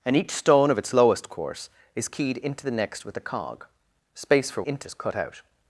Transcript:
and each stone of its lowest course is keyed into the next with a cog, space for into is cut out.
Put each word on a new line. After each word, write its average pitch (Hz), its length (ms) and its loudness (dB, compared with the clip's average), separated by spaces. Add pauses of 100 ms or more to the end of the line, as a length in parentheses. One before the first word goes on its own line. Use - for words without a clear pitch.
and 127 100 2
each 175 160 2
stone 143 400 4
of 120 60 2
its - 160 -6
lowest 120 360 4
course - 400 -10 (260)
is 120 120 -6
keyed 131 300 -4
into 139 260 -8
the 139 80 -4
next 110 340 -4
with 104 120 -10
a - 40 -8
cog, 110 440 -8 (480)
space - 360 2
for 104 140 -6
into 139 260 -6
is - 80 -14
cut 104 220 -6
out. 78 260 -6 (280)